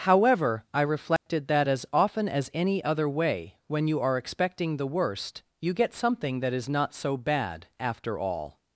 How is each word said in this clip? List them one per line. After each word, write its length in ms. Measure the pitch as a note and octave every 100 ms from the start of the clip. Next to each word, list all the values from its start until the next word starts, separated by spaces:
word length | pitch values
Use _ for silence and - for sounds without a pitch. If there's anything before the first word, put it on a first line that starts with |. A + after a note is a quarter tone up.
However, 600 | F#3+ F#3+ A#3 A#3 C#3 A2 _
I 80 | C#3+
reflected 640 | D3 D3+ - E3 _ D#3+ C#3
that 180 | D3 C#3
as 180 | C3 -
often 340 | D3+ G3 A3 G#3
as 220 | C#3+ C3
any 280 | D#3 F#3 G3
other 240 | D#3 D#3 D3+
way, 500 | C#3+ E3 G2 E2+ _ _
when 200 | D3+ D#3
you 120 | D3+
are 180 | B2+ B2+
expecting 600 | - - F3+ - E3 D3
the 100 | C#3
worst, 560 | E3 C#3 G2 - - _ _
you 140 | E3
get 180 | F3+ A3+
something 460 | - A#3+ B3 C#3+ B2+
that 140 | B2+
is 140 | B2+ B2
not 280 | C#3+ C#3+
so 220 | - C#3+ C3+
bad, 500 | A#2+ D3 G2+ E2 - _
after 380 | B2 A2+ A#2 F#2+
all. 440 | F#2+ E2+ D2+ _ _